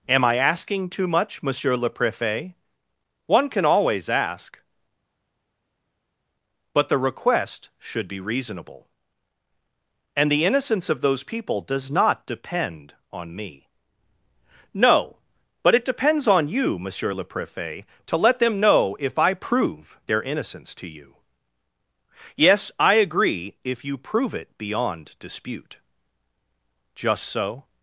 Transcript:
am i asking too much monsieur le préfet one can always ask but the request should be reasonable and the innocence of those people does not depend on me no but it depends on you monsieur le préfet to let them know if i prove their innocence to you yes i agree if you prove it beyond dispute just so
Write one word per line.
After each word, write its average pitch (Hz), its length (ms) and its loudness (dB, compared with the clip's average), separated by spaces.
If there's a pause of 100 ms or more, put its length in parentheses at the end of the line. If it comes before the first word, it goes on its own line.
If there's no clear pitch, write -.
am 131 160 4
i 120 120 4
asking 175 540 -2
too 185 180 -4
much 175 360 -2
monsieur 135 320 0
le 120 140 -2
préfet 120 640 -2 (720)
one 254 220 2
can 180 160 0
always 147 440 2
ask 113 500 -4 (2250)
but 147 160 4
the 139 100 2
request 131 720 -2 (100)
should 107 300 -6
be 98 120 -8
reasonable 95 680 -8 (1300)
and 147 180 2
the 151 120 2
innocence 226 440 0
of 135 140 0
those 135 200 2
people 127 380 -4
does 135 300 -6
not 180 360 0
depend 95 680 -6 (180)
on 87 240 -10
me 82 320 -12 (1040)
no 180 460 4 (440)
but 190 120 6
it 240 100 2
depends 269 420 0
on 170 220 4
you 151 300 -2
monsieur 98 340 -4
le 95 140 -4
préfet 87 600 -8 (220)
to - 100 0
let 226 220 4
them 226 220 2
know 139 400 4
if 135 180 -2
i 175 160 2
prove 170 720 -2
their 107 160 0
innocence 127 540 -8
to - 120 -12
you 73 280 -18 (1200)
yes 180 420 4
i 175 160 4
agree 160 680 0
if 127 200 -8
you 139 140 -6
prove 214 380 -4
it - 200 -10
beyond 104 640 -6
dispute - 640 -14 (1120)
just 110 300 -2
so 113 400 -6 (180)